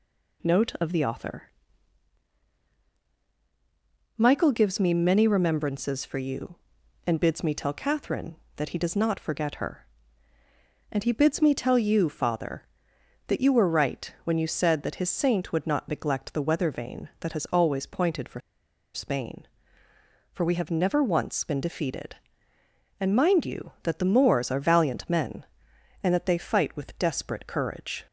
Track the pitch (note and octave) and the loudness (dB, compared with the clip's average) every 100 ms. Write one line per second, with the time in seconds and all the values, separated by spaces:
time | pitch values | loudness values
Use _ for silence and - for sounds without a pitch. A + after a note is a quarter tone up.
0 | _ _ _ _ E3+ F3+ A3+ - D#3+ F3 | _ _ _ _ 2 2 2 -2 -2 0
1 | B2 A#2+ - - - _ _ _ _ _ | -2 -2 -8 -10 -18 _ _ _ _ _
2 | _ _ _ _ _ _ _ _ _ _ | _ _ _ _ _ _ _ _ _ _
3 | _ _ _ _ _ _ _ _ _ _ | _ _ _ _ _ _ _ _ _ _
4 | _ - A3+ C#4 D4+ A3+ G#3 - F#3 E3+ | _ 2 4 6 2 4 0 2 2 4
5 | F3 G3 A3 G3+ F3 D#3 D3 C#3 - C3+ | 4 4 4 4 2 0 -2 -4 -6 -6
6 | - C3+ C3 C3 - - _ _ _ _ | -6 -6 -6 -6 -8 -14 _ _ _ _
7 | - E3 E3+ D#3+ E3 D3 C#3+ C#3+ C#4 D4 | -2 2 2 2 -4 -2 -4 -4 -4 -4
8 | - A#2+ - E3 _ - D3+ E3 E3+ G3 | -4 -6 -6 -12 _ -8 -6 -2 -2 0
9 | G#3+ - - D3 D3+ - F#2+ - _ _ | -2 -2 -6 -4 -6 -4 -8 -8 _ _
10 | _ _ _ _ _ _ _ _ _ G#3 | _ _ _ _ _ _ _ _ _ -2
11 | A3+ A3+ D4 - D4+ C#4 B3+ B3+ G#3 G#3+ | -2 4 2 6 2 4 2 2 4 2
12 | D#3+ - A#2+ A2+ - - _ _ _ _ | 2 0 -2 -2 -8 -10 _ _ _ _
13 | _ _ - - C4+ B3+ F#3 D#3+ C#3+ - | _ _ -4 2 4 4 4 4 2 -2
14 | - - - E3 D#3+ - E3+ D#3 D3 - | -14 -8 -2 0 0 0 2 2 -2 -4
15 | F3+ - C4+ G#3 - D#3+ D#3 D3 - D3 | -6 0 0 0 0 -4 0 -2 -2 -4
16 | D3+ C3+ - D#3 C#3+ E3 E3+ C#3+ A#2 - | -2 -4 -4 -4 -2 0 -2 -4 -10 -10
17 | D#3 _ E3 D#3 - F3+ E3 C3+ - - | -14 _ -6 -6 -2 2 2 0 -6 -2
18 | F3 D3+ B2 - _ _ _ _ _ - | -2 -2 -10 -12 _ _ _ _ _ -16
19 | - C#3 B2 - - _ _ _ _ _ | -6 -6 -6 -12 -18 _ _ _ _ _
20 | _ _ _ - E3+ F3 E3 E3 F#3 D4 | _ _ _ -4 -2 0 0 0 2 2
21 | B3+ D#3+ - - - C#3 - - C3+ - | 2 0 -2 -8 -4 -2 -2 -4 -6 -6
22 | - - _ _ _ _ _ _ _ _ | -12 -16 _ _ _ _ _ _ _ _
23 | F#3+ G#3+ E4 F#4+ - - - _ - - | 0 2 4 2 0 -8 -10 _ -6 0
24 | F#3 A3 C4+ C3 B2+ C3+ D3 E3+ D#3 - | 2 4 6 4 0 -2 4 4 4 -2
25 | - E3+ B2 - - _ _ _ _ - | -2 0 0 -8 -16 _ _ _ _ -4
26 | F#3 F3 - F3 - G#3+ D3+ - - - | 0 2 2 -2 0 0 0 -4 -12 -2
27 | E3+ - - A2+ - D#3 B2+ - - - | -2 -2 -8 -8 -6 -4 -4 -6 -10 -12
28 | - | -12